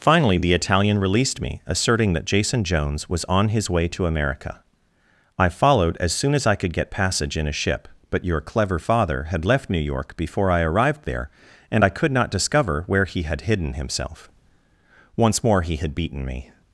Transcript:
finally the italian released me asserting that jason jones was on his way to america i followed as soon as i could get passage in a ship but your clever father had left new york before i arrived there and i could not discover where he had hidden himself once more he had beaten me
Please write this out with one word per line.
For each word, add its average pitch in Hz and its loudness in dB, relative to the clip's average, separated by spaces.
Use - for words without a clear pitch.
finally 147 4
the 90 4
italian 101 2
released 101 0
me - -6
asserting 107 2
that 76 -2
jason 104 0
jones 76 -2
was - -4
on 98 2
his 107 -2
way 85 2
to 87 -2
america 73 -4
i 90 4
followed 107 4
as 87 -2
soon 139 0
as 139 0
i 104 4
could 92 -4
get 80 -4
passage 90 -2
in 76 -2
a 73 -2
ship - -4
but - -2
your 82 0
clever 95 -2
father 82 0
had 80 -4
left 127 0
new 90 0
york 69 -6
before 95 -2
i 87 2
arrived 107 0
there 62 -6
and 110 4
i 95 4
could 156 -2
not 123 0
discover 92 0
where 98 2
he 90 -4
had 78 -4
hidden 87 -2
himself - -8
once 113 2
more 104 4
he 82 -4
had 73 -4
beaten 69 -4
me 65 -8